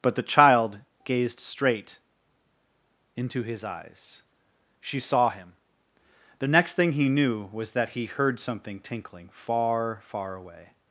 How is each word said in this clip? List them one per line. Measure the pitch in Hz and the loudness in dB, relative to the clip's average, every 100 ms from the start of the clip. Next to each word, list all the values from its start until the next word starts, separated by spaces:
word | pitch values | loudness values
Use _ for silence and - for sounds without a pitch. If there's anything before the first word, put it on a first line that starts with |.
But | 123 | 0
the | 117 | 0
child | - - 143 120 113 104 - _ | 4 8 8 8 2 -6 -20 _
gazed | - 127 120 - | -4 -2 -2 -4
straight | - - 135 110 - - _ _ _ _ _ _ _ _ _ _ _ | -14 0 0 0 -6 -20 _ _ _ _ _ _ _ _ _ _ _
into | - 123 131 | -8 -4 -4
his | 113 110 | -4 -6
eyes. | 104 85 82 - - - _ _ _ _ _ _ | -8 -10 -12 -20 -20 -20 _ _ _ _ _ _
She | - 139 | -8 -8
saw | - 131 120 | 0 4 4
him. | 101 90 _ _ _ _ _ _ _ _ _ | 0 -16 _ _ _ _ _ _ _ _ _
The | 135 | 2
next | 160 175 | 4 2
thing | - 170 | 0 0
he | 147 139 | 2 2
knew | 139 139 110 98 | 4 2 0 -6
was | 110 110 | -8 -4
that | 123 113 | -2 -2
he | 123 | -4
heard | 110 - 139 120 | -6 0 -2 0
something | - 107 - 98 | -8 -8 -10 -14
tinkling... | - 117 - 90 90 | -10 -12 -12 -18 -20
far, | - - 117 117 113 113 110 | -16 -4 -2 0 0 -2 -6
far | - 104 95 | -10 -8 -8
away. | 95 90 85 85 _ _ | -10 -14 -18 -20 _ _